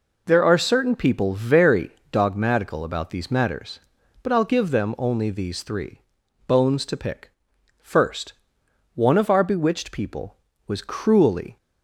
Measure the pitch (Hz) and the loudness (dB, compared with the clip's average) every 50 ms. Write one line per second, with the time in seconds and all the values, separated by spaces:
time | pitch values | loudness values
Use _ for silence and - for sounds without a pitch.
0 | _ _ _ _ _ - 165 175 170 165 175 165 - - 240 254 262 247 240 - | _ _ _ _ _ 2 2 4 6 4 4 4 2 0 0 0 0 -2 -2 0
1 | - 139 110 - 101 95 95 98 113 117 139 165 180 165 120 90 73 - _ _ | 0 0 0 0 -2 -4 -4 -6 -2 2 4 6 6 6 4 2 -2 -6 _ _
2 | _ _ - 110 101 101 95 101 107 117 120 113 98 - - 78 80 80 85 82 | _ _ 0 0 0 0 0 -2 -2 0 0 0 -2 -4 -8 -10 -8 -6 -6 -6
3 | 80 - - 90 82 - 127 127 127 101 82 - - - - - _ _ _ _ | -6 -6 -8 -10 -6 -4 -2 -2 0 -2 -4 -8 -12 -16 -20 -20 _ _ _ _
4 | _ _ _ _ _ 254 247 233 220 - 247 247 220 170 135 110 101 104 113 - | _ _ _ _ _ -2 0 0 0 2 0 0 0 0 0 0 0 -2 -4 -4
5 | 120 123 123 113 110 107 98 98 95 87 85 - - - 110 98 73 - - _ | -4 -2 -2 -2 -2 -4 -4 -4 -6 -6 -8 -10 -10 -8 -8 -8 -8 -10 -14 _
6 | _ _ _ _ _ _ _ _ _ - 127 131 131 131 139 135 - - - - | _ _ _ _ _ _ _ _ _ 0 2 2 2 2 0 -2 -4 -8 -10 -8
7 | - 107 - _ - _ _ _ _ _ _ _ _ _ _ _ _ - - 165 | -8 -8 -8 _ -16 _ _ _ _ _ _ _ _ _ _ _ _ 0 2 2
8 | 131 - - - - - _ _ _ _ _ _ _ _ _ _ _ _ _ - | 2 2 -4 -12 -14 -16 _ _ _ _ _ _ _ _ _ _ _ _ _ 0
9 | 113 120 151 202 214 - 196 190 196 180 202 180 151 160 175 - - - - - | 2 4 4 2 2 2 2 2 2 0 0 0 0 -2 -2 -4 -10 -12 -8 -8
10 | - - - 71 - 101 _ _ _ _ _ _ _ - 104 98 - - - - | -8 -8 -8 -12 -12 -12 _ _ _ _ _ _ _ -8 -8 -8 -8 -12 -14 -4
11 | - 220 220 208 165 117 90 - - - - _ _ _ _ _ | 2 4 6 6 6 4 2 -2 -8 -12 -16 _ _ _ _ _